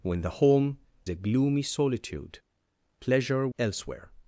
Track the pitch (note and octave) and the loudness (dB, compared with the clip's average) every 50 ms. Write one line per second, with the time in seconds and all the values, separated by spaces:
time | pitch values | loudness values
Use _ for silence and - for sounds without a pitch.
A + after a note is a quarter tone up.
0 | - F#2+ F2 F2 E2 F#2 - - D3 C#3+ C#3 C#3 C#3 C#3+ C#3 - _ _ _ _ | 0 0 -2 0 -2 -4 0 4 6 6 6 6 4 0 -2 -8 _ _ _ _
1 | _ F#2 F2 F2 G2 G#2 A2+ C3 C3+ C#3+ C#3+ C#3+ C#3+ - - - C#3+ C#3 B2 A2+ | _ -8 -8 -4 -2 0 2 2 2 2 2 0 -2 -4 -2 0 0 0 0 -4
2 | - - D#2 D2 - - - - _ _ _ _ _ _ _ _ _ _ _ _ | -6 -8 -10 -10 -10 -12 -18 -20 _ _ _ _ _ _ _ _ _ _ _ _
3 | - B2+ B2+ C3+ B2 B2 C3+ C3+ C3+ C3 B2 - B2 G#2+ G2 - - - B1 - | -2 2 2 2 2 0 -2 -2 -2 -4 -2 -2 -2 -2 -2 -4 -8 -10 -12 -12
4 | - - - - - | -14 -20 -20 -20 -20